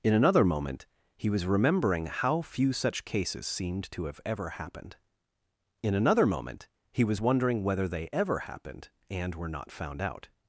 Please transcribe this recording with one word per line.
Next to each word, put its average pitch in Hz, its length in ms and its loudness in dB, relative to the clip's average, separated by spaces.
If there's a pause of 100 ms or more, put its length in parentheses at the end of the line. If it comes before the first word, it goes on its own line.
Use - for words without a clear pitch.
In 107 120 4
another 147 280 6
moment, 73 440 0 (280)
he - 140 -2
was 101 160 0
remembering 101 600 2
how 139 340 -2
few 135 320 0
such - 320 -4
cases - 400 -4
seemed 90 460 -4
to 87 140 -6
have 71 200 -8
ever 98 240 -4
happened. - 460 -12 (880)
In 104 100 2
another 151 320 4
moment 62 420 -2 (240)
he 123 120 2
was 104 180 0
wondering 120 460 2
whether 95 240 0
they 82 240 -4
ever 180 280 0
happened - 500 -12 (180)
and 90 260 -4
were 82 140 -6
not 76 240 -8
found 71 300 -8
out. - 280 -6 (200)